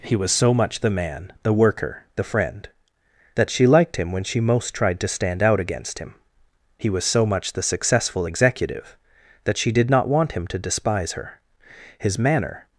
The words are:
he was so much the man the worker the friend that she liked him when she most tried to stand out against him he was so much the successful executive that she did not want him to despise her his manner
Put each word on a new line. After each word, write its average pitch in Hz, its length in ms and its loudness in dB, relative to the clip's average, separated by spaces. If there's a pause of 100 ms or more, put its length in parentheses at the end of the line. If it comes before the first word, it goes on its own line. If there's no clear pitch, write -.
he - 120 0
was 95 160 -2
so 123 220 4
much 120 280 0
the 113 80 0
man 90 420 -6 (120)
the 110 100 2
worker 107 500 2 (120)
the - 80 -2
friend 101 440 -4 (680)
that 113 160 0
she 127 160 4
liked 160 300 4
him 87 140 -4
when 92 120 -4
she - 160 -4
most 117 340 0
tried 92 260 0
to 101 80 -4
stand 92 360 -2
out 107 160 4
against - 400 -8
him - 160 -14 (640)
he 113 100 0
was 92 160 -2
so 117 180 2
much 101 300 -2
the 95 80 -6
successful - 640 -2
executive - 720 0 (480)
that - 140 0
she 120 140 -2
did 120 180 4
not 131 180 4
want 151 240 0
him 87 160 -6
to - 100 -6
despise 92 600 -4
her - 240 -14 (560)
his 101 200 -2
manner 123 480 0 (120)